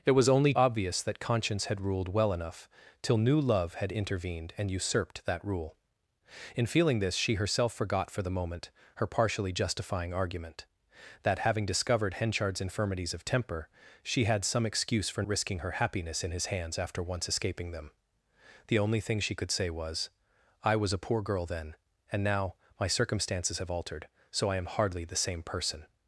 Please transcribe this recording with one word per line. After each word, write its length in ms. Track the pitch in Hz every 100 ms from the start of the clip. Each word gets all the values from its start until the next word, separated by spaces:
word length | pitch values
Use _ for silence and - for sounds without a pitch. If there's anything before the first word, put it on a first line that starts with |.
It 60 | -
was 180 | 135 123
only 240 | 135 143 131
obvious 460 | 127 110 92 -
that 180 | - -
conscience 460 | - 117 - 101 -
had 160 | 104
ruled 260 | 95 95 92
well 240 | 101 110
enough 380 | 87 82 - - - - _
till 160 | - 113
new 220 | 113 151
love 360 | 135 104 85 -
had 160 | 98
intervened 640 | 101 98 95 90 82 85 -
and 140 | 98
usurped 540 | 92 - 120 92 - -
that 180 | 87
rule. 320 | 101 92 78 - _ _ _ _ _ - - -
In 100 | 120
feeling 340 | 156 165 117
this 160 | 95 -
she 200 | - 101
herself 380 | 101 - 120
forgot 360 | - 101 95 -
for 120 | -
the 80 | 90
moment 420 | 90 87 85 - _ - -
her 120 | 107
partially 440 | - 110 - 95
justifying 600 | 92 92 - - 92 87
argument, 520 | 87 92 90 82 - - _ _ - - -
that 160 | 107 95
having 260 | 113 107 101
discovered 500 | 92 - 120 101 90
Henchard's 460 | 113 - 98 92
infirmities 520 | 95 - 104 92 87
of 120 | 87 -
temper, 420 | 127 - 82 - _ - -
she 220 | - -
had 220 | 110 107 -
some 200 | 120 113
excuse 440 | - - 113 92
for 120 | - 101
risking 320 | 101 - 92
her 140 | 87
happiness 500 | - - 101 82 80
in 80 | 90
his 160 | 87 -
hands 320 | 95 82 90
after 240 | 87 -
once 260 | 87 87 -
escaping 440 | - 98 87 87
them. 180 | 82 76 _ _ _ _ _ - - -
The 100 | 110
only 220 | 104 113
thing 180 | - 107
she 160 | -
could 160 | 101 90
say 200 | - 90
was, 380 | 80 80 80 - _ _ _ _ _
"I 140 | 110 110
was 160 | 101
a 120 | 95
poor 160 | - 113
girl 260 | 104 95 85
then; 280 | 82 78 - _ _ _
and 100 | 104
now 320 | 101 101 95 - _ _
my 80 | 95
circumstances 720 | - 120 107 - 92 - 85
have 120 | 87
altered, 360 | 87 - 76 - _ _
so 200 | - 104
I 60 | 95
am 100 | 87
hardly 380 | - 104 90
the 120 | 85 92
same 260 | - 87
person." 460 | - 90 - 76 - _